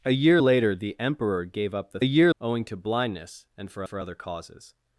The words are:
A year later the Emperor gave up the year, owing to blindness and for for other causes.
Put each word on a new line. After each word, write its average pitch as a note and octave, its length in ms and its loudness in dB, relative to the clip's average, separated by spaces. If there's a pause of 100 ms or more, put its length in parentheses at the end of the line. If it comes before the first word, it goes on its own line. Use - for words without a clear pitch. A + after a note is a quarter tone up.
A C3 80 0
year D#3 300 6
later B2 360 4
the G2+ 220 -8
Emperor A2+ 460 -2
gave G2 300 -6
up G2+ 180 -8
the F#2+ 120 -10
year, D3+ 360 4
owing A#2 240 -4
to G#2+ 140 -10
blindness G#2+ 640 -6 (140)
and G2 120 -12
for G2 160 -10
for G2 140 -10
other F2+ 160 -10
causes. E2 580 -14 (260)